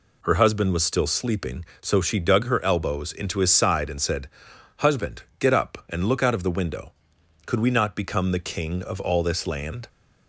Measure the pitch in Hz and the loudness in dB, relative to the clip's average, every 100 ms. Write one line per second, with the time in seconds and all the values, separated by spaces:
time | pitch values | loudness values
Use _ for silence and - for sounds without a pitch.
0 | _ _ - 85 110 107 95 85 - 90 | _ _ 0 4 4 4 0 2 0 0
1 | 76 - 80 73 67 67 - - - 98 | 0 -2 -2 -2 -4 -8 -12 -14 0 2
2 | 90 104 87 98 120 123 95 87 78 73 | 2 0 4 2 2 -2 2 0 0 -4
3 | 76 - 101 98 90 - 104 80 73 71 | -6 -8 -6 0 2 4 4 2 -2 -4
4 | - 71 67 - - - - - 151 139 | -4 -4 -6 -20 -20 -20 -20 0 0 2
5 | 69 58 - _ 131 127 - - - 85 | -4 -8 -20 _ 2 2 0 -12 -8 -2
6 | 98 131 127 110 90 87 85 57 - _ | 0 2 0 0 -2 0 -2 -4 -10 _
7 | _ _ _ _ - 113 120 123 104 - | _ _ _ _ -4 0 2 2 0 -2
8 | 98 95 92 90 - - 80 90 - 90 | -2 0 0 0 -2 -6 -4 -4 -6 -6
9 | 92 87 85 82 90 73 73 123 117 _ | 0 2 2 -2 -4 -4 -6 -8 -14 _
10 | _ _ | _ _